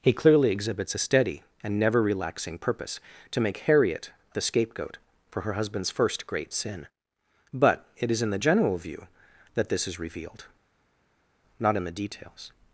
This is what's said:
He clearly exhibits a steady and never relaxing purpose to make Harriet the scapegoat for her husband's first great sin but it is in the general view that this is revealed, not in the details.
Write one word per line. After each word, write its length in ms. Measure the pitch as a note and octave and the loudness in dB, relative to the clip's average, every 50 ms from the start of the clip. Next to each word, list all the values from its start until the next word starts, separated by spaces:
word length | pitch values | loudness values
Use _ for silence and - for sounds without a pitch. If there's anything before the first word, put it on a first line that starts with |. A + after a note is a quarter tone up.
He 120 | _ C3+ B2 | _ 2 0
clearly 360 | - - D#3+ D3+ D3 C#3 A2+ | 6 6 6 6 8 4 2
exhibits 460 | G2 G2+ G2+ A2 G2 F#2 F#2+ - - | 0 -2 -4 -6 -6 -6 -6 -6 -6
a 40 | G2+ | -6
steady 440 | - - - C3 B2+ G2+ D#2 - _ _ _ _ - | -2 2 4 4 4 2 -4 -8 _ _ _ _ -6
and 160 | G#2+ G2+ G#2 | -4 0 2
never 220 | G#2+ A2 A2+ A#2+ | 2 4 4 2
relaxing 560 | A2 G2+ G2+ F#2+ F2+ E2 - - - F2 D#2+ | 2 2 0 -2 -4 -6 -8 -10 -12 -10 -12
purpose 420 | F2 - - A#2 - D2+ - - - _ - - - - _ | -4 -4 -4 -4 -4 -8 -12 -12 -14 _ -20 -20 -20 -18 _
to 100 | - B2+ | -2 -2
make 160 | A2+ G#2 F#2+ - | 0 0 -2 -2
Harriet 520 | - - D3+ D3 B2+ F#2 D#2+ - - - _ _ _ _ _ | 2 4 6 6 6 4 0 -6 -10 -16 _ _ _ _ _
the 80 | G#2 | -6
scapegoat 560 | - - - A#2 A2+ A2+ - - D#2 - - - _ _ _ _ _ _ | -6 0 0 0 0 0 -4 -10 -10 -10 -12 -20 _ _ _ _ _ _
for 120 | - G2+ | -8 -6
her 120 | F2+ G#2+ G2 | -4 -4 -2
husband's 380 | G2+ A2 G2+ G2+ G2+ F#2 - | -2 -4 -4 -4 -6 -6 -6
first 340 | - - B2 G#2 - - - | 0 0 0 0 0 -4 -10
great 280 | - - D#2+ D2 - - | -6 -6 -6 -6 -6 -8
sin 340 | - - - G2+ F2 C#2+ - _ _ _ _ _ _ _ _ _ _ _ _ | -8 -6 -6 -8 -10 -14 -16 _ _ _ _ _ _ _ _ _ _ _ _
but 320 | - C3 C#3+ B2 E2+ - - _ _ - | 0 4 4 4 4 2 -6 _ _ -6
it 140 | B2+ A#2 | -2 -2
is 100 | A#2 A2 | 0 0
in 80 | A#2 G#2+ | 0 -2
the 80 | G2+ G2 | -2 0
general 400 | G#2 D3+ F3 A3+ G3 A2+ F#2 E2+ | 2 4 4 4 4 2 0 -2
view 280 | E2 E2 C#2+ - - - _ _ _ _ _ _ _ _ _ | -6 -10 -12 -12 -14 -20 _ _ _ _ _ _ _ _ _
that 140 | G2 - - | -4 0 0
this 180 | G2 F2+ - F#2+ | -2 -2 -2 -6
is 100 | F2 F2+ | -6 -8
revealed, 480 | E2+ E2 - E2+ D#2+ E2 - - - - _ _ _ _ _ _ _ _ _ _ _ _ _ _ _ _ _ _ _ _ _ | -10 -8 -8 -10 -12 -12 -16 -20 -20 -20 _ _ _ _ _ _ _ _ _ _ _ _ _ _ _ _ _ _ _ _ _
not 200 | _ A2+ G#2+ G#2 | _ 0 2 2
in 80 | G2 F2+ | 2 -2
the 60 | G#2 | -4
details. 600 | F2+ G#2 G2+ G#2 - - - - _ - - - _ _ _ _ | -6 -6 -8 -8 -8 -14 -16 -18 _ -20 -20 -20 _ _ _ _